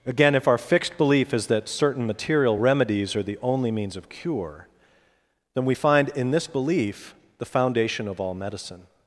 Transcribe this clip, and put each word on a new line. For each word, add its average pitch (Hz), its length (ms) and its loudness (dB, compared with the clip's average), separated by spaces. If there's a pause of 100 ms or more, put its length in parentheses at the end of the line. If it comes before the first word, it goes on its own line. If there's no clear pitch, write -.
Again, 143 280 4
if 135 140 2
our 123 100 4
fixed - 400 0
belief 143 360 2
is 113 140 -2
that 110 220 0
certain 135 380 0
material 120 500 0
remedies 110 600 2
are 104 80 0
the 104 180 -6
only 127 280 0
means 101 280 -4
of 87 100 -14
cure, 90 600 -8 (880)
then 127 100 0
we 131 100 2
find 143 360 4
in 127 200 -2
this 160 160 0
belief 131 720 -4 (240)
the 120 60 -6
foundation 117 640 0
of 98 120 -8
all 92 140 -4
medicine. 92 540 -12 (180)